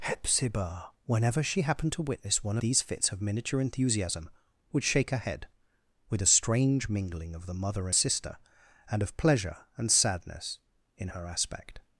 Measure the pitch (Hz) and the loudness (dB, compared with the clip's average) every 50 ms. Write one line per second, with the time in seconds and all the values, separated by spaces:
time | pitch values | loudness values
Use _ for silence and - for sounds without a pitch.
0 | - - - - - - - - 135 120 - 110 95 85 90 90 - - _ _ | -4 -4 -4 -2 0 2 2 2 2 0 0 -2 -2 -2 -4 -10 -12 -14 _ _
1 | _ - 120 110 117 120 120 156 147 - - 196 147 143 143 - 156 160 - - | _ 0 2 4 4 4 2 2 0 0 0 0 2 0 0 0 0 -2 -2 -2
2 | 160 147 127 - - 104 - - - 104 101 117 117 113 131 - - - - - | -2 -4 -4 -4 -2 -2 -2 0 0 0 0 2 2 4 2 2 0 0 -4 -2
3 | - - - 92 104 104 101 117 113 - - 135 131 127 - 131 127 127 113 107 | -2 -2 -2 -2 -2 -2 -2 -2 -2 -2 0 0 0 0 0 0 2 2 2 0
4 | 92 82 - 82 82 82 - _ _ _ _ _ _ _ - 143 - - - 143 | 0 -2 -4 -6 -8 -12 -18 _ _ _ _ _ _ _ -2 0 0 4 2 2
5 | 131 - 135 117 - 107 78 - - - _ _ _ _ _ _ _ _ _ _ | 2 2 -2 -2 -2 -4 -6 -6 -8 -16 _ _ _ _ _ _ _ _ _ _
6 | _ - 113 92 98 - - - - - 113 123 135 135 139 135 - - 104 101 | _ -4 -2 0 4 4 4 4 4 2 2 4 4 4 4 2 0 0 -2 -2
7 | 98 90 87 82 82 82 82 82 90 92 90 92 95 101 101 101 92 92 90 - | -2 -4 -6 -8 -8 -8 -10 -10 -8 -8 -6 -2 -2 -2 -2 -2 -2 0 0 2
8 | - 139 - - - - - - - _ _ _ - - _ - _ - 110 110 | 2 2 -2 -2 -4 -10 -14 -14 -20 _ _ _ -20 -20 _ -20 _ -4 0 0
9 | 104 - - - - 160 147 117 92 82 78 - - _ _ - 113 110 - - | 0 -2 -2 4 6 6 6 6 2 -4 -8 -10 -18 _ _ -6 0 2 4 4
10 | - 110 92 85 - 80 76 76 - - - _ _ _ _ _ _ _ _ - | 4 2 0 -2 -6 -10 -12 -10 -10 -10 -12 _ _ _ _ _ _ _ _ -8
11 | 98 92 - 92 85 85 87 - - - - - - - - - - _ _ | -8 -8 -6 -8 -10 -6 -4 -4 -4 -4 -6 -12 -12 -16 -16 -18 -18 _ _